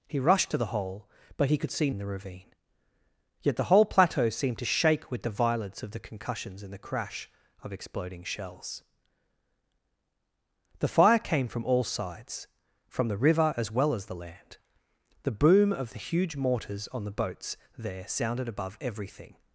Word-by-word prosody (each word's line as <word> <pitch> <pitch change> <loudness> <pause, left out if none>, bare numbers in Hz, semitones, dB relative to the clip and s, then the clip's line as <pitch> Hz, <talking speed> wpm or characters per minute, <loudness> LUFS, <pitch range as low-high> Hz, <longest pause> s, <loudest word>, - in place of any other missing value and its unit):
He 145 - -2
rushed 185 +8 +4
to - - 0
the 120 - -1
hole, 100 -1 -5 0.3
but 140 -1 +2
he 150 - +4
could 155 +1 -5
see 150 -3 +1
in 135 - -3
the 100 - -6
ravine. 95 -2 -9 0.9
Yet - - +1
the - - 0
whole 205 +4 +8
plateau 185 - +4
seemed 120 +2 -2
to 125 - -5
shake 155 +3 +3
with 125 - -5
the 120 - -1
violence 110 -2 -1
of 105 - -7
the 115 - -7
concussions 105 -1 -8
and 100 0 -12
the 100 - -10
crash - - -6 0.3
of - - -9
exploding 90 -1 -8
shells. 95 -1 -7 2.0
The - - +1
fire 215 +8 +7
came 145 - -1
from 120 0 -5
all 125 0 +3
sides, - - -6 0.4
from 130 -3 -2
the 105 - -2
river 155 +5 +4
as 115 -3 -2
well 140 +6 +2
as 100 -4 -5
the 95 - -8
land. 85 0 -14 0.7
The - - -1
boom 185 - +6
of 135 -7 -6
the - - -10
huge 170 -2 -1
mortars 125 -7 -2
on 125 -5 -6
the 105 - -5
boats - - -4 0.2
there 95 +1 -8
sounded 120 +1 -2
above 100 -1 -7
everything. 105 -6 -8
115 Hz, 180 wpm, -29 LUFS, 100-145 Hz, 2.0 s, whole